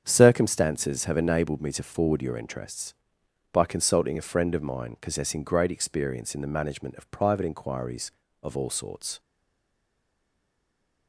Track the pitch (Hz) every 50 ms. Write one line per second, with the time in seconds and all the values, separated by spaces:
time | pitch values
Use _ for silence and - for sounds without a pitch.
0 | _ - - - 123 120 120 - 117 104 - - 90 78 76 - - 71 71 -
1 | - 87 78 78 82 85 82 82 85 80 76 65 76 73 71 - - - - -
2 | 82 80 78 67 64 64 60 57 57 55 - - 50 - - - - - - _
3 | _ _ _ _ _ _ _ _ _ _ - 87 85 - - 87 - - 98 85
4 | - 64 76 80 - - - 87 87 87 85 78 73 69 64 65 60 60 57 _
5 | - 82 78 78 69 - - 78 71 - 87 85 87 90 87 - - - - 78
6 | 71 67 64 60 53 - - 71 71 71 73 78 76 73 69 - - 67 64 -
7 | - _ - - 101 104 104 98 92 82 76 - - 71 65 64 62 62 60 60
8 | - - _ _ _ _ _ _ - 73 64 69 65 60 - - - 50 50 -
9 | - - - - _ _ _ _ _ _ _ _ _ _ _ _ _ _ _ _
10 | _ _ _ _ _ _ _ _ _ _ _ _ _ _ _ _ _ _ _ _
11 | _